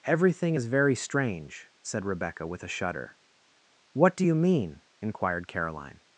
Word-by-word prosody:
"Everything 170 +1 +3
is 130 -7 -1
very 135 +2 +4
strange," 110 - -3
said - - -5
Rebecca 85 -4 -5
with 90 +1 -9
a - - -9
shudder. - - -5 0.8
"What 180 +7 +6
do 185 -1 +2
you 170 -2 +5
mean?" 155 - +2 0.2
inquired 95 -5 -3
Caroline. 80 -3 -6
120 Hz, 145 wpm, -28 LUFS, -, 0.8 s, What